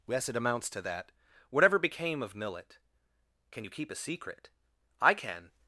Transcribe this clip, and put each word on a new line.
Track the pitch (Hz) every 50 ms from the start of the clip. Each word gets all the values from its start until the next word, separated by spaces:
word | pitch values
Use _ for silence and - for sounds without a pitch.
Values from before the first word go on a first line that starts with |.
| _
'Yes | - 120 131 - -
it | 117
amounts | 120 120 123 120 120 - -
to | - 101
that.' | 90 92 87 87 92 - _ _ _ _ - - - _
'Whatever | - 143 175 196 196 190
became | 165 160 - - 165 165 160 143 120
of | 101 98
Millet?' | 104 107 104 95 92 - _ - - _ _ _ _ _ _ _ _ _ _ _ _ _ _
'Can | - 123 107
you | 95
keep | - - 151 -
a | -
secret?' | - - - 165 - - 92 - - - - _ _ _ _ _ _ _ _ _ _
'I | - 151 202
can.' | - - 110 87 87 87 85 _ _ _